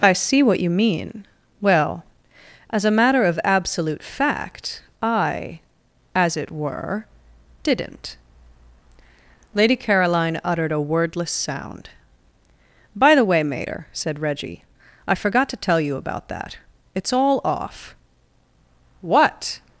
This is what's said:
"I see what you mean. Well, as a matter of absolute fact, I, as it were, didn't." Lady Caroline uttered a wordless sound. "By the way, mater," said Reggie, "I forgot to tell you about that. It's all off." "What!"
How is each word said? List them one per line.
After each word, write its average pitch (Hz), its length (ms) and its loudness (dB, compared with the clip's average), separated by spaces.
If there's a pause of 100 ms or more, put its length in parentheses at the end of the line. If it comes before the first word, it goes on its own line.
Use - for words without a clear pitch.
"I 190 120 6
see 269 280 2
what 233 180 4
you 180 100 0
mean. 185 560 -2 (360)
Well, 170 440 2 (680)
as 208 140 0
a 214 60 4
matter 240 320 4
of 170 200 2
absolute 180 600 0
fact, - 760 -6 (200)
I, 185 580 -2 (560)
as 175 200 2
it 147 160 -6
were, 151 540 -6 (580)
didn't." - 540 -4 (1400)
Lady 220 220 4
Caroline 175 680 0
uttered 165 280 -2
a 151 100 0
wordless 165 500 -2
sound. - 580 -8 (1040)
"By 277 200 6
the 262 100 6
way, 170 180 2
mater," 147 500 -6
said 151 260 -6
Reggie, 147 440 -6 (440)
"I 185 80 0
forgot 233 340 0
to 220 80 -10
tell 170 220 0
you 143 160 -2
about - 340 -8
that. - 280 -10 (380)
It's - 180 -4
all 269 320 2
off." - 500 -6 (1080)
"What!" 214 580 0 (220)